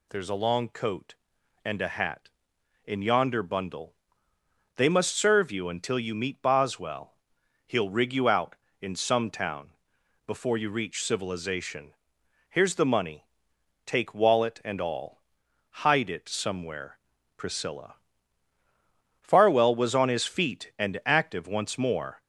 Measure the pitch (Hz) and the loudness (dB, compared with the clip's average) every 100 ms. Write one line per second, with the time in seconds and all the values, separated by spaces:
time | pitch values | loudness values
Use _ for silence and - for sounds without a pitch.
0 | _ 101 92 101 113 120 117 - 117 90 | _ -10 -6 -2 0 0 -2 -4 -4 -4
1 | - - _ _ _ _ 110 101 90 - | -12 -20 _ _ _ _ -8 -4 -6 -4
2 | 90 - _ _ _ _ _ _ - 101 | -6 -6 _ _ _ _ _ _ -8 -4
3 | 101 123 131 120 90 95 92 80 80 _ | 2 2 2 -2 -2 -4 -4 -10 -14 _
4 | _ _ _ _ _ _ _ - 139 180 | _ _ _ _ _ _ _ 0 2 4
5 | 180 - 208 214 160 98 87 87 - 127 | 2 2 4 4 2 -4 -6 -6 -4 -4
6 | 113 110 131 - 131 135 131 - 82 71 | -4 -4 -6 -2 2 2 2 -4 -10 -10
7 | 76 _ _ _ _ _ _ 120 98 104 | -14 _ _ _ _ _ _ 0 0 0
8 | 123 131 123 101 80 _ _ _ 98 90 | 0 2 4 4 0 _ _ _ -8 -6
9 | - 123 110 - 90 73 73 _ _ _ | 0 0 0 -4 -6 -6 -14 _ _ _
10 | _ _ - 107 123 113 107 110 104 - | _ _ -10 -6 -2 -2 -2 -6 -6 -6
11 | - 110 95 90 92 92 - 85 71 _ | -2 -2 -2 -6 -4 -4 -6 -12 -16 _
12 | _ _ _ _ _ 170 185 175 147 113 | _ _ _ _ _ 0 0 2 2 2
13 | 85 76 _ _ _ _ _ _ - 131 | 0 -10 _ _ _ _ _ _ -2 -2
14 | 113 107 110 113 113 - 110 98 87 69 | -2 4 6 6 2 -4 -8 -4 -4 -4
15 | 67 _ _ _ _ _ _ - 151 143 | -10 _ _ _ _ _ _ 0 2 2
16 | 101 82 - - 110 95 82 76 69 - | 0 -8 -8 -6 -4 -4 -8 -10 -12 -18
17 | _ _ _ _ 90 - 90 71 - - | _ _ _ _ -8 -6 -8 -10 -16 -20
18 | _ _ _ _ _ _ _ _ _ _ | _ _ _ _ _ _ _ _ _ _
19 | _ _ - 170 208 135 117 117 120 131 | _ _ 4 8 8 8 6 4 2 4
20 | 131 120 - - 160 95 - - 101 95 | 2 0 -2 -2 -2 -4 -16 -6 -4 -4
21 | - 151 156 92 82 104 107 - 127 90 | 2 2 2 -8 -6 -6 -4 -4 -2 -2
22 | 67 - | -6 -12